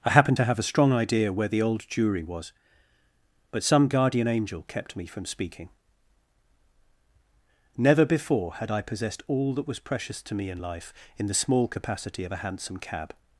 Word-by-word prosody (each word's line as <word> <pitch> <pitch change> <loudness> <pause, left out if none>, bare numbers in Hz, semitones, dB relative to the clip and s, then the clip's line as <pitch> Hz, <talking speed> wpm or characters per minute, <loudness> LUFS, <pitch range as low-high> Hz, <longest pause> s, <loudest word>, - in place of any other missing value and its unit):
I - - +2
happened 145 -3 +8
to 130 - +4
have 120 -1 +1
a - - 0
strong 140 0 +5
idea 115 -3 +2
where 105 +2 -1
the 110 +1 +1
Old 110 -1 0
Jewry 105 -8 -1
was, 85 -1 -10 1.0
but - - -4
some 145 -2 +6
guardian 130 -3 +3
angel 105 -8 -2
kept - - -9
me - - -9
from - - -11
speaking. - - -8 2.1
Never 145 +6 +7
before 150 - 0
had 110 -1 -7
I 105 0 0
possessed 110 -1 -6
all 135 -2 0
that 145 - -4
was - - -5
precious - - -6
to 105 - -8
me 100 -2 -4
in 90 -1 -10
life 85 -1 -9 0.2
in 105 - -3
the 100 - -3
small 125 +3 +4
capacity 95 -2 -7
of 90 - -9
a 95 - -5
hansom 95 -2 -7
cab. 80 -4 -9
110 Hz, 185 wpm, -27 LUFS, 95-130 Hz, 2.1 s, happened